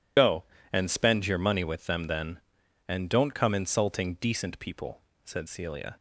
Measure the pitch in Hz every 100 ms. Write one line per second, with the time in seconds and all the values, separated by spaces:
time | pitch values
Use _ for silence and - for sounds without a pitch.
0 | _ - 123 82 - - - 95 92 -
1 | 113 110 95 92 98 98 82 80 - 85
2 | 80 80 80 87 _ _ _ _ - 92
3 | 90 117 143 - 117 101 92 - 104 -
4 | 92 87 117 - 92 - - - 65 -
5 | _ _ - 87 78 - 85 73 - -